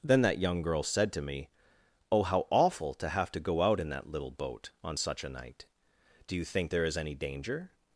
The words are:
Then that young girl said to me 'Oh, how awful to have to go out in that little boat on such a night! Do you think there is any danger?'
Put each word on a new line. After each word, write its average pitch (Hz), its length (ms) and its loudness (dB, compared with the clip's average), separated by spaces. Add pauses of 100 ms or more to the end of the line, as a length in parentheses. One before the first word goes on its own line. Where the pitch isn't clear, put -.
Then 131 180 6
that 98 180 4
young 87 220 2
girl 80 220 0
said 101 300 2
to 78 80 -2
me 69 280 -6 (600)
'Oh, 107 120 6
how 92 260 2
awful 127 460 2
to - 140 -4
have 90 240 0
to 90 60 -4
go 82 220 0
out 87 180 4
in 80 100 -4
that 69 200 -8
little 73 220 -6
boat 64 400 -8 (120)
on 78 140 -4
such - 280 -4
a 71 60 -8
night! 64 360 -14 (640)
Do 92 80 -4
you 87 100 -2
think 87 260 -2
there 85 160 2
is 80 120 0
any 78 180 -4
danger?' 76 560 -6 (240)